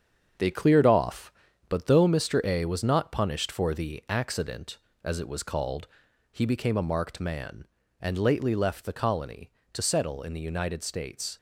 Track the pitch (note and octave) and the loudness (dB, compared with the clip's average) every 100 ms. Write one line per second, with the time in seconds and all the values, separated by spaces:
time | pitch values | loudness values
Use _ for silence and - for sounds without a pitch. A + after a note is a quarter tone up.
0 | _ _ _ _ F#2 - D3+ D3+ B2+ G#2 | _ _ _ _ -2 2 6 8 8 6
1 | B1 - - _ _ _ _ F2+ - C#3+ | 4 -8 -18 _ _ _ _ -4 4 6
2 | F3 D#3+ - C#3 G2+ F2 E2+ F2 A2+ D3+ | 6 2 2 0 2 0 0 0 2 0
3 | - - G2 D2 - - F2 D#2+ D#2+ D2+ | 0 -2 -2 -2 -6 -2 -2 0 -6 -8
4 | - A2 B2+ - D2 A#1 C#2+ - _ _ | -4 -4 -2 -6 -6 -8 -12 -18 _ _
5 | - E2+ C2 D2 - D#2 C2 C2+ - _ | -6 -4 -4 -8 -4 -4 -2 -6 -10 _
6 | _ _ _ - A#2 B2 B2 G#2 E2+ E2 | _ _ _ -4 -2 0 0 0 0 -2
7 | E2+ - F2 D2+ B1+ - - _ _ _ | -4 -6 -6 -6 -8 -14 -20 _ _ _
8 | F2+ F#2 G#2+ D3 C3 G#2+ G2 - - - | -4 2 2 2 0 0 0 -2 -10 -2
9 | A#2 F#2 C2+ G1+ - _ _ - - E3 | -2 -2 -4 -12 -18 _ _ -4 0 0
10 | E2 C#2 D#2+ D#2+ D#2+ E2+ F2 E2 - F2+ | -2 -6 -8 -6 -6 -4 -4 -4 -6 -8
11 | C#2 - - - | -8 -10 -12 -10